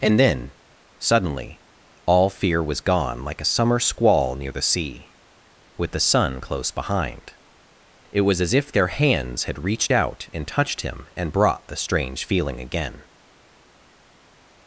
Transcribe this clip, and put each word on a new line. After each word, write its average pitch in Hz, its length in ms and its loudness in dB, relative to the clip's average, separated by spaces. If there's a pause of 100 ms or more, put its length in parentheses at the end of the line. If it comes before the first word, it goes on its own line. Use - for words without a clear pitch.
And 110 180 4
then, 69 320 2 (460)
suddenly, 76 640 0 (460)
all 90 240 6
fear 85 320 0
was 73 180 -4
gone 65 420 0
like 73 160 -8
a - 120 -2
summer 120 280 2
squall 78 560 2
near 69 160 -8
the 67 100 -6
sea, 67 500 -2 (640)
with 85 140 -2
the 80 80 -4
sun 71 420 2
close 67 300 -4
behind. 80 640 -4 (760)
It 101 100 0
was 95 200 2
as 87 140 2
if 143 160 2
their 92 160 4
hands 80 560 0
had - 200 -6
reached 104 300 0
out 92 400 0
and 78 160 -6
touched - 340 -2
him 64 260 -8 (100)
and 82 160 -4
brought 98 340 2
the - 80 -10
strange 67 480 -2
feeling 71 380 -2
again. 69 400 -6 (1600)